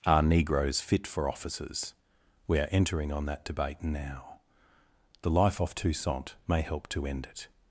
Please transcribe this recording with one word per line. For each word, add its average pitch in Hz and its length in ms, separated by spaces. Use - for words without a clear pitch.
"Are 80 160
Negroes 78 600
fit - 240
for 73 240
Officers?" - 640
We 78 120
are 73 120
entering 87 400
on 73 160
that 73 180
debate 73 380
now. 71 560
The - 80
Life 95 320
off - 140
Toussaint 76 600
may 82 140
help 78 280
to 71 160
end 67 240
it. - 180